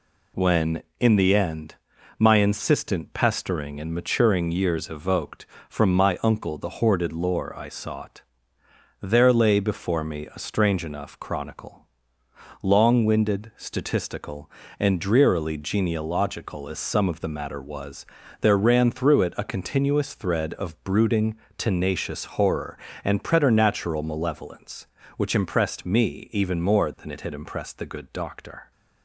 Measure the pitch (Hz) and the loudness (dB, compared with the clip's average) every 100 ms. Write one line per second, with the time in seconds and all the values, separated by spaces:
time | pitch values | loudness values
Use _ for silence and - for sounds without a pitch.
0 | _ _ _ - 92 85 80 80 - _ | _ _ _ 0 2 4 2 -4 -8 _
1 | 120 104 92 101 90 80 76 - _ _ | 4 6 6 4 2 -4 -12 -18 _ _
2 | - _ 113 107 101 98 - 151 - 87 | -20 _ 4 6 4 0 0 0 0 -4
3 | - - 117 - - 85 73 71 80 82 | -4 -2 -2 -2 -4 -4 -4 -6 -6 -6
4 | - - 117 92 85 87 95 82 - 78 | -4 2 4 4 0 0 0 -2 -6 -6
5 | 87 92 - - - - - - 104 92 | 0 0 -2 -14 -20 -20 -14 0 2 4
6 | 98 92 113 107 85 76 - - 113 95 | 4 2 0 0 -2 -6 -8 0 0 2
7 | 85 82 90 87 71 78 76 - 82 69 | 0 -2 -2 -2 -4 -10 -12 -12 -10 -10
8 | 71 - _ _ _ _ _ _ _ _ | -12 -18 _ _ _ _ _ _ _ _
9 | 95 117 127 117 110 104 101 - - 82 | 2 6 6 6 6 4 2 -4 -2 -2
10 | 78 76 76 - - - 104 95 80 73 | -2 -6 -10 -12 -6 0 2 2 -4 -8
11 | 71 - - 78 71 - - - _ _ | -12 -16 -8 -6 -6 -12 -18 -18 _ _
12 | _ _ _ _ - - 95 98 113 123 | _ _ _ _ -20 -6 2 4 6 4
13 | 110 107 107 101 110 _ - 98 - 107 | 4 2 2 -2 -6 _ -8 -8 -2 -4
14 | - 82 - 73 73 - - - 104 92 | -4 -10 -10 -12 -14 -20 -20 -2 0 2
15 | 92 117 135 87 78 78 76 104 92 80 | 2 4 6 4 0 -4 -4 -2 -2 -2
16 | 78 87 101 90 - 76 71 78 - 110 | -2 -2 -2 -4 -10 -10 -10 -8 -2 0
17 | 98 80 85 78 71 71 67 73 69 69 | 0 -2 -6 -6 -8 -8 -8 -10 -10 -14
18 | - - - - 107 101 110 123 123 - | -20 -20 -20 0 4 4 4 4 2 2
19 | 135 139 90 - - 104 - 139 139 147 | 4 4 2 -2 -6 -6 -4 -2 0 -2
20 | 143 - 92 82 80 - 92 - - 101 | -4 -6 -2 -2 -2 -6 -8 -8 0 2
21 | 113 110 110 110 _ - 110 90 92 92 | 4 2 0 -4 _ -4 -2 0 0 -2
22 | - 78 - - 101 78 73 - - - | -6 -8 -8 0 2 0 -6 -14 -18 -6
23 | 101 101 - 165 143 110 107 - 87 78 | -2 -2 0 2 4 4 2 0 -4 -4
24 | 78 78 82 78 73 - - - - _ | -4 -4 -4 -6 -12 -16 -18 -20 -20 _
25 | - - 101 113 95 117 101 - 87 107 | -20 -6 -2 0 0 0 0 -4 -2 0
26 | 104 73 - 101 92 87 87 104 80 - | 0 -4 -8 -4 -2 0 2 2 0 -4
27 | - 73 85 76 76 85 73 - 82 73 | -12 -8 -8 -8 -8 -10 -10 -12 -10 -10
28 | 71 - 82 - - - - _ _ _ | -10 -8 -8 -10 -18 -18 -20 _ _ _